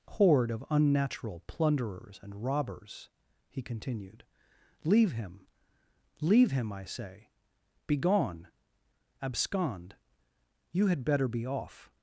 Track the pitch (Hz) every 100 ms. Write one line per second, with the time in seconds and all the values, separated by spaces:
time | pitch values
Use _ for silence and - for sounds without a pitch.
0 | - - 196 139 117 113 131 151 151 143
1 | 139 - 113 85 - - 156 147 117 92
2 | - 101 101 101 120 143 120 90 - -
3 | - _ _ _ _ - - 113 - 117
4 | 95 107 - _ _ _ _ _ 151 220
5 | 214 113 90 90 - _ _ _ _ _
6 | _ _ 156 226 240 131 110 98 95 -
7 | 101 95 _ _ _ _ _ _ - 147
8 | 170 202 120 82 87 _ _ _ _ _
9 | _ _ 135 120 - 190 160 95 90 -
10 | _ _ _ _ _ _ _ 175 202 165
11 | 123 143 131 117 123 135 - - - _